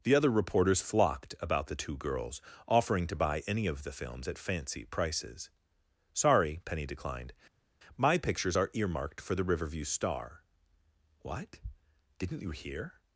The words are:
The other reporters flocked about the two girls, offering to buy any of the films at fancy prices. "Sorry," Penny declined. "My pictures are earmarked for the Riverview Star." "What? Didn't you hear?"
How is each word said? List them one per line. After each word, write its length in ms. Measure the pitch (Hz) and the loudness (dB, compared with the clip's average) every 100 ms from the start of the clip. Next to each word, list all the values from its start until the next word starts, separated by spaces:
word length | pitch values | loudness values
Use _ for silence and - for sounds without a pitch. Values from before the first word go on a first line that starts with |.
The 120 | 117 | 6
other 140 | 143 147 | 6 6
reporters 520 | 110 95 98 92 92 | 4 4 4 6 4
flocked 540 | - 107 90 67 - - | 2 4 4 2 -10 -10
about 260 | 82 73 - | -2 -2 -2
the 80 | |
two 200 | 76 - | -8 -6
girls, 460 | 71 73 65 60 - - - - | -6 -4 -4 -4 -10 -16 -20 2
offering 380 | 113 - 98 85 | 2 4 0 0
to 80 | |
buy 280 | 73 78 76 | 0 0 0
any 220 | - 107 98 | -2 -2 -2
of 160 | 71 | -4
the 80 | 71 | -8
films 360 | - 65 62 - | -8 -10 -8 -8
at 120 | - | -8
fancy 440 | - 90 67 - | -6 -6 -6 -10
prices. 680 | 57 - 85 80 55 57 - _ _ _ _ _ _ | -8 -2 -2 -2 -8 -14 -16 _ _ _ _ _ _
"Sorry," 480 | - 151 120 78 80 | 2 6 6 4 -2
Penny 220 | - 80 69 | -6 -6 -4
declined. 460 | 71 71 62 64 - - _ _ _ - - | -6 -6 -8 -10 -16 -20 _ _ _ -20 0
"My 220 | 135 175 | 2 2
pictures 400 | 123 - 92 90 | 0 0 2 2
are 140 | 95 | 2
earmarked 480 | 113 101 73 73 - | 0 0 0 -4 -8
for 140 | - | -4
the 100 | 92 | -2
Riverview 400 | 90 82 80 80 | 2 0 0 -4
Star." 600 | 76 - 98 67 58 - _ _ _ _ _ _ _ _ | -4 -2 -2 -2 -6 -14 _ _ _ _ _ _ _ _
"What? 400 | 67 92 208 - - - _ _ _ _ | -8 -8 -8 -10 -12 -12 _ _ _ _
Didn't 220 | 90 156 | -6 -4
you 120 | 95 | -6
hear?" 500 | 71 71 71 156 _ _ | -8 -8 -8 -10 _ _